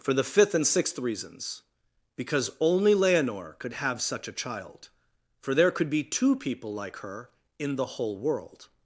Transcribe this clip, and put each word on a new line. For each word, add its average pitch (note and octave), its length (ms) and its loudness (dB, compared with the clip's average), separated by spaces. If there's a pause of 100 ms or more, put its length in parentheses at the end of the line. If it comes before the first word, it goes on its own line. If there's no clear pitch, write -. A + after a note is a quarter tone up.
For C#3 140 0
the C3+ 80 4
fifth G3+ 320 4
and D#3+ 100 2
sixth - 320 0
reasons, G2 640 -8 (540)
because C3 340 -2 (100)
only F#3+ 360 4
Leonore C3+ 640 2
could - 140 -6
have B2+ 280 -4
such - 260 -4
a A2 60 -10
child, G2+ 560 -10 (520)
for C3+ 120 -4
there E3 160 6
could E3+ 220 0
be D3+ 120 0
two - 320 2
people A2 380 -6
like G2+ 240 -6
her G#2+ 320 -12 (300)
in C#3+ 160 -2
the C3 100 0
whole A2 320 -4
world." G#2+ 500 -4 (180)